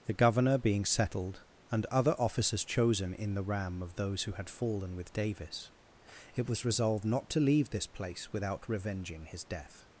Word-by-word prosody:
The - - -3
governor 125 +3 +5
being 100 -5 0
settled, 95 -2 +1 0.2
and 110 -1 -1
other 130 +5 +3
officers 115 -2 +3
chosen 110 -7 +1
in 105 +1 -5
the 100 0 -3
ram 95 -3 -4
of 90 0 -11
those 100 -2 -1
who 105 - -6
had 95 0 -6
fallen 100 -6 -4
with 90 0 -11
Davis, 105 -1 -5 0.6
it 125 - -2
was 120 -1 +5
resolved 110 -2 +3
not 120 +5 -1
to 160 - +3
leave 145 -2 +4
this 105 -6 0
place 90 0 -9
without 100 -2 -5
revenging 95 -7 -6
his 80 - -7
death. - - -12
105 Hz, 180 wpm, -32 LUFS, 95-115 Hz, 0.6 s, governor